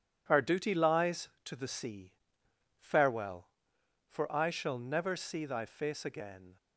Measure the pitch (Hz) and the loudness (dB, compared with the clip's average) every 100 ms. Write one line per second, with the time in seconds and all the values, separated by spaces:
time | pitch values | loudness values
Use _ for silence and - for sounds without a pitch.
0 | _ _ - 147 139 185 214 180 160 165 | _ _ 4 4 4 0 0 4 4 6
1 | 175 170 - _ - 131 127 - 123 101 | 2 -2 -12 _ -14 -10 -8 -6 -8 -10
2 | 92 _ _ _ _ _ _ _ - 160 | -16 _ _ _ _ _ _ _ 2 6
3 | 139 113 101 90 - _ _ _ _ _ | 6 4 -6 -8 -16 _ _ _ _ _
4 | _ - 151 147 160 160 160 123 123 151 | _ -6 -2 0 0 -2 -4 -4 -2 -2
5 | 185 175 - 165 151 120 110 - 151 147 | -2 -4 -6 -6 -4 -4 -6 -4 -4 -4
6 | 147 - 104 95 92 92 _ | -10 -10 -12 -14 -20 -20 _